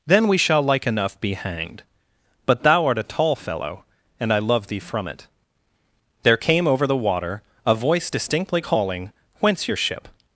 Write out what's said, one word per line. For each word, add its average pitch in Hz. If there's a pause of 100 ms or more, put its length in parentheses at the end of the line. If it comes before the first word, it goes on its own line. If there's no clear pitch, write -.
"Then 208
we 196
shall 156
like 135
enough 107
be 101
hanged; 82 (640)
but 120
thou 160
art 123
a 107
tall 160
fellow 82 (340)
and 113
I 107
love 107
thee 104
from 95
it." - (960)
There 117
came 170
over 135
the 135
water 95 (220)
a 117
voice 143
distinctly 170
calling, 95 (280)
"Whence 208
your 104
ship?" - (260)